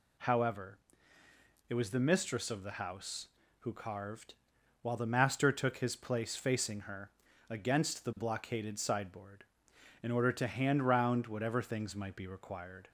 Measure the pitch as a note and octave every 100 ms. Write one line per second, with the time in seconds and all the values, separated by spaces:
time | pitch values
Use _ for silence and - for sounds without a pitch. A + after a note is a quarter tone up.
0 | _ _ - A#2+ A#2 G#2 F#2+ G2+ _ _
1 | _ - - - _ _ _ A#2+ A2 B2+
2 | C3+ F#3+ - A#2+ - G#2+ G2 - F#2 F#2+
3 | - - - _ _ _ A#2+ - A2+ G#2
4 | G2+ A2 - - _ _ _ _ A#2+ A#2
5 | A#2 A#2+ C3 - C#3+ C3+ C3+ - B2 -
6 | - A#2+ A#2 - C3+ C3 - G#2 G2+ G2
7 | G2 _ _ - _ A2+ G#2+ C#3+ D#3+ -
8 | - A2+ A2+ A2 - A#2 G#2 G#2 - G#2
9 | F#2+ G#2 G2 G2+ - _ _ - - -
10 | A#2+ A#2+ B2 A#2+ B2 A#2 C3+ C#3+ B2+ B2
11 | A#2+ A#2+ A2+ G#2+ A2+ A#2+ - A2 G#2 G2+
12 | G2 F#2 F#2+ F#2+ - F#2+ F2+ F#2 F#2+